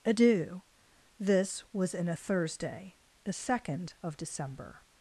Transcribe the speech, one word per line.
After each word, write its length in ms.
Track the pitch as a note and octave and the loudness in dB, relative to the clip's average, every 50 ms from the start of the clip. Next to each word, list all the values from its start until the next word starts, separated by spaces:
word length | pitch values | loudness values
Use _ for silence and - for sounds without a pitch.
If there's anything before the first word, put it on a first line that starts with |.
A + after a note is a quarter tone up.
| _ | _
Adieu!" 600 | A3+ A3 A3 A#3 A#3+ A3+ F#3 D3+ - F3+ F#3 _ _ _ _ _ _ _ _ _ _ _ - | 0 6 8 8 8 8 4 0 -4 -8 -14 _ _ _ _ _ _ _ _ _ _ _ -4
This 440 | G3+ G3 G3 F#3 G3 F#3+ - - - - | 2 4 4 4 4 2 -4 -12 -12 -8
was 220 | - G3+ F#3 F3+ - | -2 -2 -2 -2 -2
in 160 | - F3 F3 | -2 -2 -2
a 60 | E3 | -2
Thursday, 840 | - - - G3 F3+ E3+ D#3+ - - E3 D3+ - - F#3+ F#3+ - _ _ _ _ _ _ | -4 -2 -2 0 0 0 -2 -4 -6 -8 -8 -8 -10 -16 -18 -20 _ _ _ _ _ _
the 80 | G3+ F#3 | -8 -6
second 640 | - - - B3 A#3+ - - C#3+ F3 F3+ D#3+ - _ - | -6 -2 -2 -2 -2 -2 -4 -6 -6 -6 -10 -12 _ -10
of 120 | E3 D3+ | -10 -8
December. 680 | - E3 - - - D3 C3+ C3 C3 A2 C#2+ - - - _ _ _ | -8 -10 -10 -8 -8 -8 -8 -10 -12 -14 -16 -18 -20 -20 _ _ _